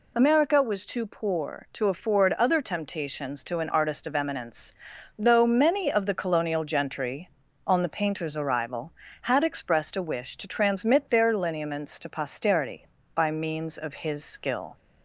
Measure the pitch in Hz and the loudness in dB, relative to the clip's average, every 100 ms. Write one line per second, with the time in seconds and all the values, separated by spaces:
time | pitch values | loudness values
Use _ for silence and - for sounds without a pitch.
0 | _ 233 277 311 294 294 254 196 - 247 | _ 2 4 6 4 4 2 -2 -4 -6
1 | 214 - 208 175 147 - - - 208 180 | -6 -4 -2 0 -2 -8 -14 -2 0 0
2 | 226 202 190 - 254 320 - 170 151 165 | 0 4 4 4 2 2 0 -6 -4 -6
3 | 143 - 135 143 - 175 156 160 156 147 | -4 -4 -6 -8 -4 -4 0 2 2 -2
4 | 156 147 143 139 117 - - - - - | -2 -2 -2 -4 -6 -6 -6 -8 -20 -20
5 | - - 214 233 233 240 302 403 349 208 | -20 0 4 6 6 6 4 2 0 0
6 | 196 185 185 170 170 160 156 147 139 - | 0 -2 0 2 2 -2 0 -2 -2 -4
7 | 123 135 180 _ _ _ - 185 175 - | -4 -6 -12 _ _ _ 0 0 0 -2
8 | 202 202 160 151 143 123 120 123 151 - | -4 -2 -4 -2 0 0 0 -6 -8 -16
9 | - - - 262 311 - - 160 151 196 | -20 -10 0 2 2 -2 2 0 2 -4
10 | 165 127 123 - - - 202 196 220 277 | -2 -4 -6 -10 -8 0 0 2 2 2
11 | - 226 226 214 175 156 151 147 143 - | 4 2 4 2 0 -2 -4 -6 -6 -6
12 | 170 - 143 - 214 180 127 85 _ _ | -8 -6 -4 -2 2 2 0 -8 _ _
13 | _ - 156 156 160 156 160 - 151 - | _ 0 0 0 -4 -4 -4 -6 -6 -6
14 | 156 147 - - 139 113 82 - _ _ | -6 -4 -2 -2 -2 -4 -6 -16 _ _